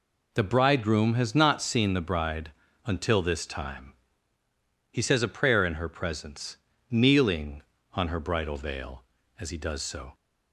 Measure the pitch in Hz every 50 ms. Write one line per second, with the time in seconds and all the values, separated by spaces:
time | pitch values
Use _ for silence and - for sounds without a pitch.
0 | _ _ _ _ _ _ _ - 107 92 117 127 131 139 143 135 104 107 110 107
1 | 107 117 113 123 123 107 107 147 156 151 135 - - - - 123 107 101 92 92
2 | 82 82 92 85 82 80 78 80 80 - _ _ _ _ _ _ _ - 95 87
3 | - - 113 98 85 87 85 78 - - - - 76 69 69 - 67 69 - _
4 | _ _ _ _ _ _ _ _ _ _ _ _ _ _ _ _ _ _ _ 123
5 | 110 - 143 120 117 101 - - - 139 120 104 92 87 80 78 85 80 - -
6 | - 85 80 76 - 73 73 - - - - _ _ _ _ _ _ _ 120 113
7 | 120 135 139 143 135 104 87 78 76 73 73 73 - _ _ _ _ _ - 98
8 | 90 82 82 85 76 87 87 82 78 76 73 71 67 76 69 67 64 64 64 62
9 | _ _ _ _ _ _ _ - 98 85 90 78 78 80 76 78 - - - 73
10 | 65 71 - _ _ _ _ _ _ _